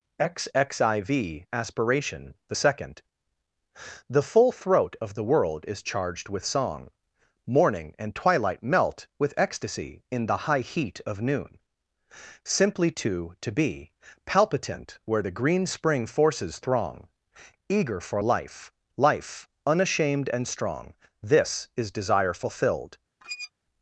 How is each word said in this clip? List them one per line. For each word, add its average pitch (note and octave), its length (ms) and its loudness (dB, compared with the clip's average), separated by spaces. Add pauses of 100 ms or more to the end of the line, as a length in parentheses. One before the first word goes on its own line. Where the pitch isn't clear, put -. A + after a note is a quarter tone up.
(180)
XXIV A2+ 1300 0
Aspiration A#2 800 -2 (140)
the G#2 80 -6
Second F#2 500 0 (1040)
The C#3 140 4
full A#3+ 300 6
throat - 480 2
of G#2 140 -8
the A2 100 -4
world G2 400 2
is G2+ 180 -8
charged F2+ 460 -6
with G2 160 -6
song, E2+ 460 -4 (540)
Morning A#2 540 2
and G#2+ 160 -8
twilight A#2+ 480 0
melt A#2+ 460 0 (100)
with C#3+ 180 0
ecstasy F2 720 -4
In A#2 180 -2
the G#2 200 -2
high C#3+ 140 2
heat A#2+ 440 -6
of G#2 160 -6
noon. B2+ 380 -4 (840)
Simply F#3+ 480 2
to F2 480 -2
to A2+ 100 -6
be, G#2 400 -2 (340)
Palpitant - 760 0
where A2 200 0
the F#2+ 100 -4
green D#3+ 340 0
spring C#3+ 400 0
forces C#3+ 540 0
throng, G2+ 480 -2 (600)
Eager D3 320 0
for G2+ 220 -2
life, G2+ 540 -2 (240)
life B2 500 0 (180)
unashamed D3 640 2
and B2 180 -2
strong D2 480 -6 (280)
This - 560 2
is A2+ 120 -4
desire G2 440 0
fulfilled. F2 640 -2 (840)